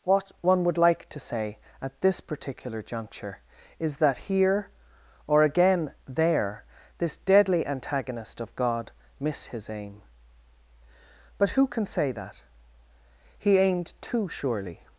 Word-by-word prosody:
What 195 +1 +2
one 180 0 +4
would 175 0 +1
like 170 0 +4
to 150 - -8
say, 110 -4 -3 0.2
at 135 0 -8
this 190 -1 +4
particular 130 -7 -7
juncture, 110 -3 -8 0.4
is 155 -3 -2
that 145 -4 +4
here, 195 +3 +1 0.6
or 150 0 +5
again 175 0 +3 0.2
there, 130 -8 0 0.3
this 170 -3 0
deadly 190 -3 +5
antagonist 130 -5 -4
of 115 - -9
God 115 -3 -1 0.3
miss 150 +1 +1
his 115 -4 -7
aim. 105 -1 -10 1.4
But 200 -1 +3
who 270 0 +4
can 240 -5 -3
say 140 -7 +1
that? 100 - -12 0.9
He 200 -2 +4
aimed 185 -3 +1
too 225 -5 -2
surely. 105 - -4
150 Hz, 130 wpm, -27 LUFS, 115-185 Hz, 1.4 s, or